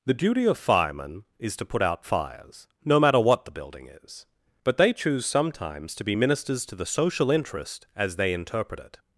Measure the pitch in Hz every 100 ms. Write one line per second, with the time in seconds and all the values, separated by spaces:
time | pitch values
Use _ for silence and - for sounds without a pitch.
0 | - 123 196 254 233 165 - 95 78 71
1 | 71 87 _ _ 113 - - 113 92 85
2 | - 90 69 60 - - - _ 147 147
3 | 147 131 113 123 - 76 71 71 65 69
4 | - - - _ _ _ - 127 202 240
5 | 160 135 - 139 160 - 80 73 78 -
6 | 104 104 131 143 - 131 - 92 87 -
7 | 175 - 131 156 143 82 71 - - 104
8 | 101 87 95 87 85 113 104 - - -
9 | _